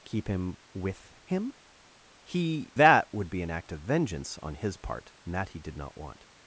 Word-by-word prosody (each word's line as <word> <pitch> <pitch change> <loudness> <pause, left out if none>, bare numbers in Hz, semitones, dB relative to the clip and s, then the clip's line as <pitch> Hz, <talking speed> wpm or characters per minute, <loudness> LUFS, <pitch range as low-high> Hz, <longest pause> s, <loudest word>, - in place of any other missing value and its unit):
Keep 110 -1 -5
him 90 -3 -3 0.2
with 95 0 -7
him? 205 +9 -3 0.7
He 165 -5 -2
that 155 +2 +10
would 100 -4 -5
be 95 0 -4
an 85 -1 -5
act 80 +2 -7
of 80 -3 -9
vengeance 140 - -1
on 75 -1 -8
his 95 +4 -4
part, - - -10
and 85 - -7
that 95 +1 -3
he 85 - -13
did 80 -1 -12
not 70 -3 -11
want. - - -15
95 Hz, 195 wpm, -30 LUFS, -, 0.7 s, that